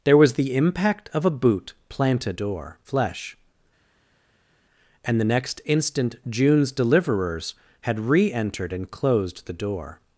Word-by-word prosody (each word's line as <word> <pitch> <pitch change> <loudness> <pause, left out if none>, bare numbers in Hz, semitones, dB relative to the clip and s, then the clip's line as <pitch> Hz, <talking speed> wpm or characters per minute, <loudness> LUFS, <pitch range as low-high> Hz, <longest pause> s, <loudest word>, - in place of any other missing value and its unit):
There 145 0 +8
was 150 -4 +8
the 135 0 -1
impact 180 +8 +1
of 155 +4 -1
a 175 -6 +2
boot 115 -8 +1
planted 125 -8 -1
door 95 -6 -7
flesh, - - -4 1.7
and 115 -2 +1
the 110 - +1
next 125 +4 0
instant 145 -6 0
June's 140 +3 +4
deliverers 115 - +1 0.3
had 115 -1 -3
re 190 +9 +4
entered 105 -5 -4
and 95 0 -7
closed 105 -10 -1
the 90 - -9
door. 95 -4 -7
125 Hz, 135 wpm, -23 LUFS, 100-145 Hz, 1.7 s, There